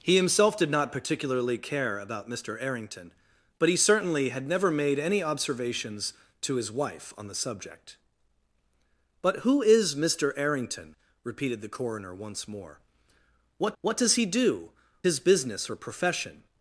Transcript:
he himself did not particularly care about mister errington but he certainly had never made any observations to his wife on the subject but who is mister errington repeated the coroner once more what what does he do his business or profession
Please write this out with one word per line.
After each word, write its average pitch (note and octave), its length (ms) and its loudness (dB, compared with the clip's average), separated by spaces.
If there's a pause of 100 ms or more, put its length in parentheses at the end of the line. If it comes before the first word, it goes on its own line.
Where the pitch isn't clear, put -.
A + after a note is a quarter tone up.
he F3+ 140 4
himself G3 420 4
did D#3 140 2
not D3 200 0
particularly B2+ 640 -2
care B2 420 -4
about G2+ 300 -10
mister A#2 280 -8
errington A2+ 560 -10 (460)
but E3 100 4
he F3+ 60 2
certainly E3+ 540 4
had C3 180 -6
never F3+ 240 2
made C#3+ 260 2
any F#3 240 0
observations B2 920 -4 (280)
to C#3 140 -2
his A2 160 -2
wife A2 460 -6
on G#2 100 -12
the G2 80 -12
subject - 640 -10 (1200)
but F#3+ 160 2
who C#4 240 4
is G#3+ 340 6
mister D3 420 0
errington C3 580 -2 (300)
repeated A#2+ 360 -4
the G#2+ 80 -10
coroner G#2 460 -6
once G#2 320 -10
more F#2+ 320 -12 (800)
what G3+ 240 -2
what A3 180 -2
does A#3 180 2
he A#3 120 2
do F3 420 0 (340)
his E3 160 2
business C#3 500 2
or A2+ 60 -6
profession - 680 -4 (180)